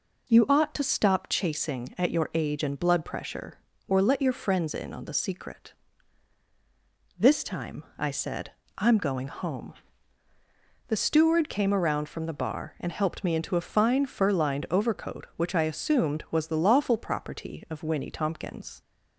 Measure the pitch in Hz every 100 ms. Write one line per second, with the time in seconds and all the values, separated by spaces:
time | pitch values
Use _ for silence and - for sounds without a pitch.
0 | _ _ _ 226 233 285 311 - 277 -
1 | 202 190 - - 180 147 - 131 123 220
2 | 180 170 160 170 151 147 143 139 175 175
3 | - - - - - - _ _ - 190
4 | 202 277 262 240 - 185 160 - 69 -
5 | - - - 180 - - - _ _ _
6 | _ _ _ _ _ _ _ _ _ _
7 | _ 175 220 294 - 180 113 147 - -
8 | 147 139 143 123 - _ _ - 214 220
9 | 156 131 135 - 175 131 - - _ _
10 | _ _ _ _ _ _ _ _ _ 214
11 | - 302 320 330 302 - 196 202 170 147
12 | 147 - 160 151 120 87 - - 175 -
13 | 202 - 180 160 - 175 - - 226 262
14 | 277 - 196 190 147 139 - 185 226 -
15 | - - - - 170 175 156 - - 302
16 | 160 156 - 165 - 160 180 262 277 226
17 | - 123 - - - 156 - 156 156 151
18 | - - 156 165 - - - - _ _
19 | _